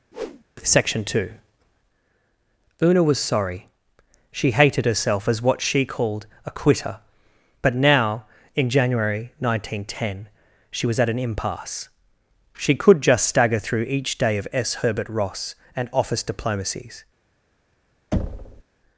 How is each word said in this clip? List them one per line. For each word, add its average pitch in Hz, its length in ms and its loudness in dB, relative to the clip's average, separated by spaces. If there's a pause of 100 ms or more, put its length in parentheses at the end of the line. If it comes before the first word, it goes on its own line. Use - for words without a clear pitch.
(640)
Section - 420 0
two 104 280 -4 (1500)
Una 175 200 6
was 147 160 4
sorry. 95 500 -2 (640)
She - 200 0
hated 131 340 4
herself 107 440 0
as 113 140 -2
what 127 180 2
she 139 240 0
called 107 420 -4 (180)
a - 60 -10
"quitter," - 480 0 (640)
but 123 120 2
now, 123 520 2 (280)
in 131 140 0
January, 117 720 0
nineteen 110 440 -2
ten, 104 440 -8 (420)
she - 160 -4
was 117 120 0
at 117 100 2
an 117 100 -2
impasse. 110 680 -6 (680)
She - 200 0
could 165 260 6
just 127 260 4
stagger 113 340 2
through 113 220 -2
each 135 360 -4
day 110 180 0
of 98 160 -6
S. 123 220 -4
Herbert 107 340 -2
Ross 107 460 -6 (220)
and 123 160 -4
office 123 320 0
diplomacies. - 800 -6 (1900)